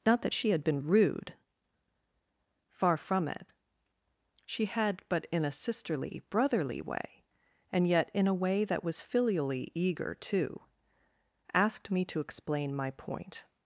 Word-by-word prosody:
Not 230 +2 +6
that - - -1
she 220 - +1
had 165 -7 +2
been 145 -3 0
rude. 205 +7 +4 1.4
Far 175 -3 +3
from 190 +1 0
it. - - -9 0.9
She 220 - -1
had 210 -2 0
but 170 -3 -1
in 165 -2 +1
a 145 - -1
sisterly, 165 - -4
brotherly 250 +7 +1
way, - - -7 0.5
and 180 -1 +3
yet 170 -2 +4
in 200 -1 +3
a 195 - +4
way 190 +3 +2
that 180 -4 -1
was 165 -2 -2
filially 165 - 0
eager 175 0 -1
too, - - -2 0.9
asked 205 +2 +3
me 185 -1 +2
to 160 - -4
explain 145 -1 -3
my 135 -1 -2
point. 135 - -10
180 Hz, 145 wpm, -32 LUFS, 155-205 Hz, 1.4 s, Not